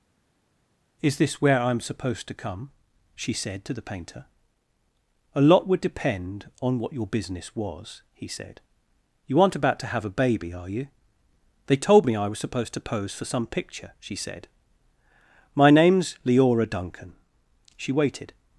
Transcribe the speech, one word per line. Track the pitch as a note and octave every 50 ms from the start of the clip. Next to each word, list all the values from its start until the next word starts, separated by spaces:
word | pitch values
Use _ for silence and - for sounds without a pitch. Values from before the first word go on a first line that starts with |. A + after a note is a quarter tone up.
| _ _ _ _ _ _ _ _ _ _ _ _ _ _ _ _ _ _ _ _
"Is | - D3 C3+
this | - D#3+ C#3 - -
where | D3 C#3+ C3+ B2
I'm | A#2+ B2 B2 A#2
supposed | - - - - - C3 A2+ - -
to | - -
come?" | - - A2 F#2 F#2+ C3 C#3 _ _ _ _ _ _ _ _ _
she | - - -
said | - - - A2 F#2+ G2 _
to | - C3+
the | B2
painter. | - - G#2+ F#2 E2 - - B2+ - _ _ _ _ _ _ _ _ _ _ _ _ _ _ _ _ _ _ _ _ _ _
"A | C#3+
lot | C#3 D3+ F3+ - -
would | F#3+ F#3 F3
depend | - F3 - - - D3 G#2+ F#2 F2+ F2+ G2 G2+ - - _ _
on | - B2+ B2+
what | A#2+ A2 -
your | D#3+ B2 A2
business | G2 - A2 G2 - F#2 F2 - - _
was," | A2+ G#2+ F#2+ D#2 E2 F#2+ - - - _ _
he | _ _ -
said. | - - - G2+ - - - _ _ _ _ _ _ _ _ _ _ _ _ _
"You | - C3 D#3+
aren't | F#3+ G3 -
about | D#3 C#3+ C3+ A#2+ -
to | -
have | A2 - A#2 G2
a | G#2 F#2+
baby, | - C3 B2+ A2+ G2+ F2 E2+
are | F2 F2+ F2
you?" | F#2 G2 A#2 C#3 C#3+ _ _ _ _ _ _ _ _ _ _ _ _ _ _ _
"They | - C#3
told | C#3 - - G#3 G#3 D#3+
me | C3 A2
I | G#2 G2+
was | G2+ G#2+
supposed | - - - - B2+ A2+ - -
to | A2+
pose | _ - A#2+ G#2+ G2 G2 -
for | - -
some | - - B2+ A2+
picture," | - - F3+ - _ - - - G2+ _
she | _ - - G2+
said. | - - - F#2+ F2 - _ _ _ _ _ _ _ _ _ _ _ _ _ _ _ _ _ _ _ _ _ _
"My | C#3+ C#3+ D3
name's | D3 D3+ E3 F3+ F#3+ F#3 E3 - - _ _
Leora | B2+ B2 B2+ C3+ B2+ A#2+ A2+ A2+ G#2
Duncan." | - F#2 F#2 E2+ - - - F2+ - _ _ _ _ _ _ _ _ _ _ _ _
She | - - - C3
waited. | D3+ D3 B2+ - - G#2+ - _ _ _ _ _